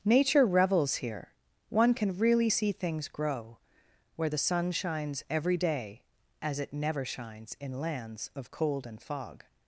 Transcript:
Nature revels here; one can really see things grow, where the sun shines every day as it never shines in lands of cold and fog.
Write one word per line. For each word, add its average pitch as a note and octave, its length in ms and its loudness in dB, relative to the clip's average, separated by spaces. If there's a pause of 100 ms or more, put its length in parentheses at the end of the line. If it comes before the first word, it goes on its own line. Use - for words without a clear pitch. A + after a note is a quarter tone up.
Nature C4 440 6
revels F3+ 480 4
here; A2 360 -6 (380)
one A#3+ 240 4
can G3 240 0
really A#3 320 2
see G#3 240 0
things D#3+ 380 -4
grow, B2 500 -4 (560)
where D#3+ 140 0
the D3 100 0
sun F3 320 0
shines D#3 580 -4
every D#3+ 280 2
day B2+ 460 -2 (380)
as C#3+ 200 -2
it C#3 120 -4
never D3 320 -2
shines A2 540 -10
in C3 220 -6
lands A#2+ 560 -6
of B2+ 160 -10
cold C#3 340 0
and A2 140 -10
fog. B2 420 -8 (240)